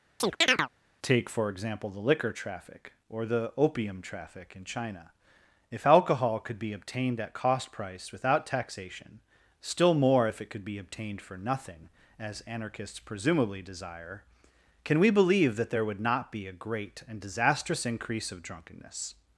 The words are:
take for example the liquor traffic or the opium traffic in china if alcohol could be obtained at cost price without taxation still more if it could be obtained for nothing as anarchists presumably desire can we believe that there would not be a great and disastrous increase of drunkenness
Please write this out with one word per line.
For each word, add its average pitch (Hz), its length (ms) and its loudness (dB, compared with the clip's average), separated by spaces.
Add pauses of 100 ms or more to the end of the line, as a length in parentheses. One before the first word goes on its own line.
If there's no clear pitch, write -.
(1000)
take 120 300 4
for 107 180 0
example 104 400 -6
the 98 100 -10
liquor 123 320 2
traffic - 640 -12 (160)
or 113 160 -4
the 113 320 -2
opium 113 440 0
traffic 90 540 -14
in 92 100 -16
china 107 460 -8 (600)
if 120 160 -2
alcohol 139 520 6
could 107 200 -8
be 107 140 -4
obtained 123 460 -4
at 104 140 -8
cost 127 380 0
price 92 400 -12
without 135 340 2
taxation - 760 -8 (420)
still 170 320 4
more 131 340 6
if 110 160 -4
it 104 80 -12
could 101 140 -10
be 101 140 -8
obtained 101 440 -10
for 92 160 -14
nothing 92 520 -6 (280)
as 107 240 -8
anarchists 110 560 -10
presumably 107 640 0
desire 87 640 -12 (600)
can 156 140 4
we 214 120 8
believe 185 460 6
that 113 140 -2
there 110 140 0
would 104 160 -4
not 120 320 0
be 101 140 -6
a 95 60 -12
great 107 540 -8
and 110 140 -12
disastrous 123 640 2
increase 113 460 -4
of 87 100 -12
drunkenness - 720 -12 (240)